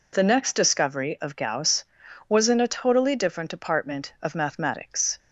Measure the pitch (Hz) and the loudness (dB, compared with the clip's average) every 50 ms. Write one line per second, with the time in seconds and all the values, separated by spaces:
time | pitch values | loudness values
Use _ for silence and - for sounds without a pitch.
0 | _ _ - 196 190 196 233 269 269 - - - 185 - - - 156 139 139 139 | _ _ 0 2 4 4 4 2 2 -2 0 2 2 2 2 2 0 0 0 -4
1 | 131 147 156 - 160 143 143 - 139 110 110 131 156 - - - - _ _ _ | -4 -4 -6 -6 -8 -10 -6 -6 -6 -4 -4 -2 0 0 -2 -2 -4 _ _ _
2 | - - - - - _ 214 220 220 233 240 233 240 240 - - - 254 240 254 | -20 -20 -20 -20 -2 _ 2 4 4 4 4 2 2 0 -2 -2 2 4 4 4
3 | 254 277 285 240 202 175 - 170 165 160 - 170 - - 165 147 - - 143 139 | 4 2 0 0 -2 -2 -2 -4 -8 -8 -10 -10 -2 0 0 0 0 -2 -8 -8
4 | 143 - - _ - 156 - 170 151 147 - - 160 139 120 - - _ - - | -10 -12 -14 _ -8 -6 -2 -2 -4 -4 -4 -4 -2 -2 -2 -4 -10 _ -6 -4
5 | - - - - _ _ | -4 -4 -4 -8 _ _